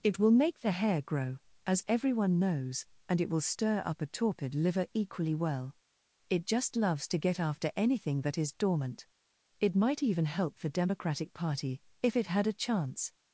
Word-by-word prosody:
It 210 -3 +3
will 215 +2 +6
make 295 +8 +5
the 220 -4 +2
hair 190 -3 +1
grow, 130 -2 -3 0.3
as 185 0 +2
everyone 225 -6 +2
knows, 140 -9 0 0.2
and 180 -1 +2
it 175 - 0
will 160 -1 +1
stir 215 +6 +1
up 165 - -4
a - - 0
torpid 145 - -2
liver 180 +4 +1
equally 180 -7 -1
well. 140 -4 -3 0.5
It 175 -3 +1
just 235 +3 0
loves 175 -10 +1
to 175 - +1
get 180 +2 +1
after 155 -2 -1
anything 200 - +1
that 145 +2 -2
is 155 -3 -1
dormant. 155 - -1 0.5
It 205 -2 +2
might 250 +10 +3
even 200 - +2
help 160 +1 -2
the 160 - -3
Democratic 175 -2 -2
party, 140 -5 -3 0.2
if 245 -1 +2
it 235 -5 +2
had 205 +4 +1
a 220 - +2
chance. 190 - -2
180 Hz, 185 wpm, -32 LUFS, 150-210 Hz, 0.5 s, will